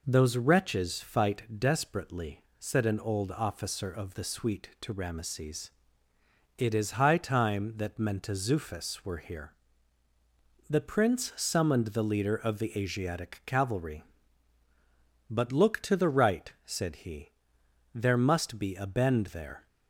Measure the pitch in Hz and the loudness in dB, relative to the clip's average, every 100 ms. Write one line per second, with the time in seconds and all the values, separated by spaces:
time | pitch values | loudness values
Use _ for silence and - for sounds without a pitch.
0 | - 127 127 120 120 180 - 98 87 - | 4 6 6 4 6 4 4 -2 -2 -4
1 | - 120 104 101 - 107 127 156 - 101 | -4 2 2 0 -8 0 0 0 -4 -8
2 | 82 87 80 76 _ _ - 135 113 107 | -6 -8 -8 -10 _ _ -2 2 2 0
3 | 113 107 95 107 107 - 101 - 98 85 | 0 -2 -2 -2 -4 -2 -8 -6 -6 -8
4 | 98 101 98 - 120 98 - _ - 98 | -10 -8 -8 -4 -4 -4 -8 _ -10 -6
5 | 87 82 82 - 78 78 - _ _ _ | -6 -6 -8 -10 -10 -10 -14 _ _ _
6 | _ _ _ _ _ - 120 107 104 107 | _ _ _ _ _ -4 0 0 -2 2
7 | 139 170 - 131 110 104 104 110 107 - | 4 4 2 2 2 0 -4 -6 -6 -2
8 | 107 98 - 95 101 151 - 85 - - | -2 -2 -4 -4 0 0 -2 -10 -10 -8
9 | 101 82 - 82 71 _ _ _ _ _ | -8 -8 -8 -12 -12 _ _ _ _ _
10 | _ _ _ _ _ _ _ 147 - - | _ _ _ _ _ _ _ -2 0 2
11 | 220 247 - - - 170 160 131 110 107 | 2 2 -4 -6 0 2 4 4 2 0
12 | 107 104 101 110 113 104 110 104 98 98 | 0 2 2 0 -2 -2 -4 -2 -4 -4
13 | 90 87 87 - - 131 135 98 82 78 | -6 -6 -10 -14 -4 0 0 -2 -6 -12
14 | - _ _ _ _ _ _ _ _ _ | -16 _ _ _ _ _ _ _ _ _
15 | _ _ _ 113 120 139 220 - - 190 | _ _ _ -4 0 4 4 2 0 2
16 | 180 135 113 87 - - - - 90 - | 4 6 4 4 -10 -20 -12 -6 -6 -6
17 | 92 76 73 _ _ _ _ _ _ 117 | -12 -12 -14 _ _ _ _ _ _ -2
18 | 123 120 127 160 - 110 98 92 98 95 | 2 4 4 2 0 -6 -6 -4 -4 2
19 | 131 123 98 85 73 69 _ _ | 4 4 0 -6 -10 -12 _ _